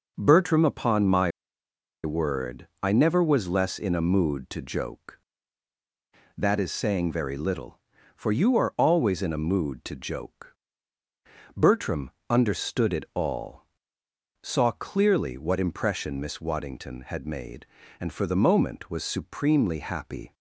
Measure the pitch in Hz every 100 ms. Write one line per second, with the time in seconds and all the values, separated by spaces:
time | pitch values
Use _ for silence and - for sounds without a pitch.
0 | _ - 104 170 180 160 160 - 123 107
1 | 98 92 90 - _ _ _ _ _ _
2 | 78 80 76 67 64 62 - _ 98 110
3 | 160 175 165 139 90 95 92 - 95 87
4 | 85 95 80 69 65 87 67 87 60 58
5 | - - _ _ _ _ _ _ _ _
6 | _ _ _ - 101 101 90 - 107 98
7 | 87 80 69 69 85 80 60 _ _ _
8 | _ _ 117 107 220 240 117 - 143 170
9 | 113 87 90 78 78 95 73 62 - 67
10 | - 71 58 _ - _ _ _ _ _
11 | _ _ _ - - - 156 226 - 80
12 | 65 _ _ 120 110 92 - - 113 80
13 | - 92 78 62 53 - _ _ _ _
14 | _ _ _ _ - - 120 - - 196
15 | 208 180 76 64 78 90 92 - 110 95
16 | 78 69 76 - 80 78 73 64 - 64
17 | 67 82 73 73 58 60 - _ - -
18 | 87 - 95 90 131 202 78 55 - 82
19 | - - - - 143 151 101 80 - 82
20 | - 60 55 _